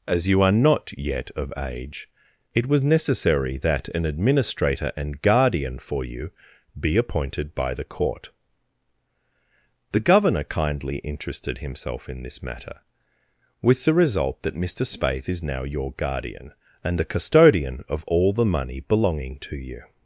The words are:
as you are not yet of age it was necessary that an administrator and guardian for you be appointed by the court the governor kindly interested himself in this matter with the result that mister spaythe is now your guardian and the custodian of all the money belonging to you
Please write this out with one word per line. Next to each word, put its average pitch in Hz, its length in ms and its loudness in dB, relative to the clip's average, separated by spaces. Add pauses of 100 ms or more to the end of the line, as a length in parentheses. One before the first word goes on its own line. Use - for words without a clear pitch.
as 87 200 0
you 95 140 6
are 95 100 6
not 131 460 4
yet 67 380 -4
of 71 220 -6
age 67 520 -8 (440)
it 120 120 2
was 139 180 2
necessary 85 720 2
that 71 320 0
an 82 160 -2
administrator 78 920 0
and 73 260 -6
guardian 98 580 2
for 69 240 -6
you 62 280 -10 (480)
be 78 180 2
appointed 73 560 -2
by 65 200 -4
the 65 100 -6
court - 480 -4 (1600)
the - 80 2
governor 92 440 4
kindly 71 540 -2
interested 71 600 -8
himself 64 500 -8
in 65 140 -10
this 64 180 -10
matter - 380 -12 (840)
with 123 240 4
the 156 80 4
result 104 480 2
that - 140 -4
mister 87 300 -4
spaythe 65 440 -2
is 87 140 -4
now 67 200 -4
your 69 300 -4
guardian 64 580 -6 (320)
and 87 140 0
the 85 80 0
custodian 85 840 4
of 76 200 -4
all 90 260 4
the 117 120 2
money 67 340 -2
belonging 76 600 0
to - 160 -10
you 64 280 -10 (220)